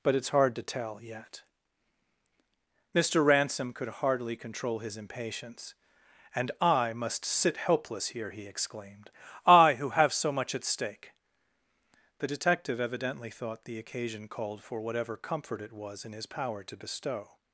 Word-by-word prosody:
But 140 - +4
it's 135 -1 -1
hard 135 -4 +5
to - - -7
tell 110 -5 -6
yet." 115 -1 -14 1.5
Mister 170 -1 +4
Ransom 140 -3 +4
could 120 -2 -9
hardly 125 -4 0
control 115 0 -5
his 110 -1 -8
impatience. 115 +2 -9 0.6
"And 125 +1 -1
I 140 -10 +4
must 115 0 -4
sit - - +2
helpless - - 0
here!" 110 -5 -8
he 100 +1 -13
exclaimed. 100 +1 -7 0.3
"I 165 -4 +11
who 140 +2 -4
have 155 -2 +5
so 155 - +2
much 130 -3 -2
at - - -5
stake!" - - -3 1.1
The 145 - -3
detective 145 -2 0
evidently 125 -1 -4
thought 110 0 -9
the 115 -2 -9
occasion 110 -2 -7
called 105 -2 -7
for 115 -3 -8
whatever 115 0 -4
comfort 150 -9 -6
it 105 +2 -12
was 105 -2 -11
in 110 - -12
his 110 0 -9
power 110 -6 -6
to - - -12
bestow. - - -7
120 Hz, 155 wpm, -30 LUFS, 110-135 Hz, 1.5 s, I